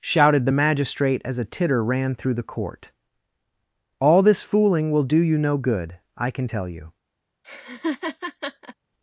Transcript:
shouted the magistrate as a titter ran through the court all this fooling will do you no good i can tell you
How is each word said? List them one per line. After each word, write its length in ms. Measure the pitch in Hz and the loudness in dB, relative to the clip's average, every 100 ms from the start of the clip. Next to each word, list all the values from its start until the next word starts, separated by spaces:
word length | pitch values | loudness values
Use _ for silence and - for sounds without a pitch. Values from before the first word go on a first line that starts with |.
shouted 440 | - 160 147 147 | -2 4 4 4
the 60 | 127 | 2
magistrate 720 | 139 151 143 139 - 135 131 | 2 2 0 -2 -2 -2 0
as 120 | - 123 | -4 -6
a 80 | |
titter 380 | 110 - 170 127 | -6 -4 0 0
ran 320 | 110 127 131 | 0 -2 -2
through 200 | 127 131 | -2 -2
the 140 | 117 - | -4 -6
court 440 | - 95 - - _ _ _ _ _ _ _ _ _ _ _ | -8 -8 -10 -20 _ _ _ _ _ _ _ _ _ _ _
all 240 | 139 175 | 4 6
this 220 | 190 202 | 6 2
fooling 480 | - 208 208 165 156 | 0 2 2 2 2
will 100 | 151 | 0
do 160 | 135 156 | 2 2
you 180 | 170 156 | 2 0
no 200 | 147 143 | 0 0
good 400 | 127 104 82 87 _ - | 0 -2 -4 -12 _ -8
i 140 | 123 | -6
can 160 | - | -4
tell 240 | 127 113 92 | -6 -4 -6
you 240 | 82 80 _ _ _ _ _ - - - 247 330 269 330 - 349 _ 285 _ - - _ _ | -10 -16 _ _ _ _ _ -20 -20 -20 -8 -6 -6 -8 -10 -14 _ -14 _ -20 -20 _ _